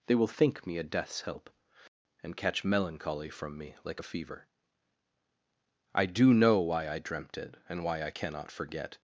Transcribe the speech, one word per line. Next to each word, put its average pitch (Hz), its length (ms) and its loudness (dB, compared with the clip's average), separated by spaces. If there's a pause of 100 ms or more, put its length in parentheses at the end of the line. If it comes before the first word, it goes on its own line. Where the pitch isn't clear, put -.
They 123 80 6
will 117 120 4
think - 380 2
me 85 120 -4
a 82 60 -4
death's 78 380 -6
help, - 280 -10 (720)
and 82 120 -10
catch - 280 -2
melancholy 80 680 -2
from 73 280 -8
me 76 260 -12
like - 180 -8
a - 40 -12
fever. 71 460 -10 (1500)
I 98 100 4
do 113 280 6
know 113 260 8
why 82 300 0
I 78 100 -4
dreamt - 380 -8
it, 78 180 -10 (140)
and 87 140 -6
why 82 200 -2
I 76 80 -4
cannot 76 420 -8
forget. 76 460 -8 (220)